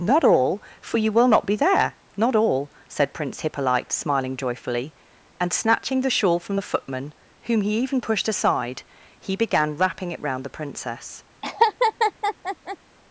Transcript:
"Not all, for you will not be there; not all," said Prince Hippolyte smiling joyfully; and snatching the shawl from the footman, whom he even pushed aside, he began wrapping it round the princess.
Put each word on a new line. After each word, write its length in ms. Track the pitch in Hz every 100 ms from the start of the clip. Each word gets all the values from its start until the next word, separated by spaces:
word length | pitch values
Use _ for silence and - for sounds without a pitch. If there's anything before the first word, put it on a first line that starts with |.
"Not 220 | 180 294
all, 400 | 240 160 131 196 - -
for 160 | - 226
you 140 | 214
will 160 | 208 247
not 180 | 226
be 100 | -
there; 440 | 202 311 392 131 - _ -
not 180 | 233
all," 380 | 226 220 135 143 - -
said 240 | - 139
Prince 280 | - 143 -
Hippolyte 520 | 156 - 135 123 -
smiling 460 | - 156 139 131 131
joyfully; 580 | 127 120 - 120 143 _ - _ _ _
and 100 | 175
snatching 520 | - 220 - - 262
the 80 | 254
shawl 280 | - 190 170
from 180 | -
the 140 | 196 -
footman, 460 | - - 131 143 - _ _
whom 180 | - 226
he 180 | 202 214
even 220 | 254 262
pushed 260 | - 214 -
aside, 540 | 208 196 143 120 131 - - - _
he 200 | - 190
began 400 | 208 165 151 147
wrapping 340 | 185 - 180
it 80 | 165
round 240 | 147 131
the 120 | 131 -
princess. 680 | 147 - 123 117 - - _ _ - - 427 - 440 - 427 - 403 - 359 - 359 403 _ _ _